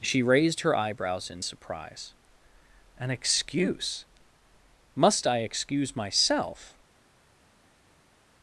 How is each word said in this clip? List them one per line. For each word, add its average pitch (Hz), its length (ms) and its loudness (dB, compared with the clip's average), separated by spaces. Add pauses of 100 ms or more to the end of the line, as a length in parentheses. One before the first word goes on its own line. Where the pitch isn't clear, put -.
She 131 220 2
raised 147 380 6
her 165 140 2
eyebrows 98 540 -2
in 90 140 -10
surprise. - 720 -10 (880)
"An 127 100 -4
excuse? - 920 -2 (880)
Must 160 320 4
I 120 120 2
excuse 135 580 -4
myself?" - 800 -2 (1700)